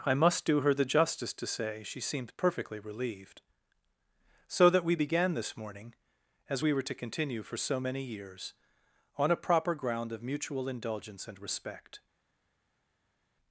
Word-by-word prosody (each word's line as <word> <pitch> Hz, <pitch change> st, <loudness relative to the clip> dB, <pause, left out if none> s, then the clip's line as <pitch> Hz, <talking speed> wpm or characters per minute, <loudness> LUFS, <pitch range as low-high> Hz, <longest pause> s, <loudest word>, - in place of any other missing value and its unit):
I 135 Hz, -, +5 dB
must 165 Hz, +6 st, +5 dB
do 150 Hz, -2 st, +4 dB
her 145 Hz, 0 st, +5 dB
the 140 Hz, 0 st, +2 dB
justice 155 Hz, +5 st, +2 dB
to -, -, -7 dB
say 110 Hz, -1 st, -3 dB
she 105 Hz, -, -7 dB
seemed 125 Hz, -1 st, -4 dB
perfectly 175 Hz, -, 0 dB
relieved; 105 Hz, -2 st, -7 dB, 1.1 s
so 180 Hz, -1 st, +8 dB
that 185 Hz, -1 st, +4 dB
we 170 Hz, +1 st, +3 dB
began 170 Hz, +3 st, +2 dB
this -, -, -4 dB
morning, 110 Hz, +1 st, -11 dB, 0.6 s
as 135 Hz, 0 st, -2 dB
we 150 Hz, 0 st, +3 dB
were 135 Hz, -, +1 dB
to 135 Hz, +1 st, -5 dB
continue 125 Hz, -1 st, -4 dB
for -, -, -8 dB
so 135 Hz, -3 st, 0 dB
many 130 Hz, +1 st, -3 dB
years, 100 Hz, -6 st, -9 dB, 0.6 s
on 145 Hz, +2 st, +2 dB
a 175 Hz, -, +3 dB
proper 170 Hz, 0 st, +3 dB
ground 115 Hz, -5 st, -3 dB
of 115 Hz, -, -7 dB
mutual 135 Hz, 0 st, -3 dB
indulgence 110 Hz, -5 st, -6 dB
and 100 Hz, -3 st, -12 dB
respect. 100 Hz, -, -6 dB
130 Hz, 160 wpm, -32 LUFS, 110-150 Hz, 1.1 s, so